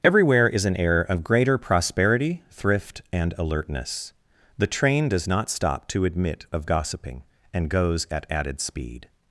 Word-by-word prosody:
Everywhere 145 - +7
is 105 -2 0
an 95 -3 +1
air 85 -1 +3
of 85 -1 -2
greater 125 +6 +4
prosperity, 110 - +2
thrift, 100 0 -2
and 85 -1 -1
alertness. 75 -5 -5 0.4
The - - +2
train 140 +2 +2
does 90 - -1
not - - 0
stop - - -2
to 95 -2 0
admit 90 -4 -3
of 80 -3 -5
gossiping, 75 -5 -4 0.3
and 85 -4 -2
goes 85 -1 0
at - - -5
added 75 -3 -4
speed. - - -7
90 Hz, 155 wpm, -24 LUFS, 80-115 Hz, 0.4 s, Everywhere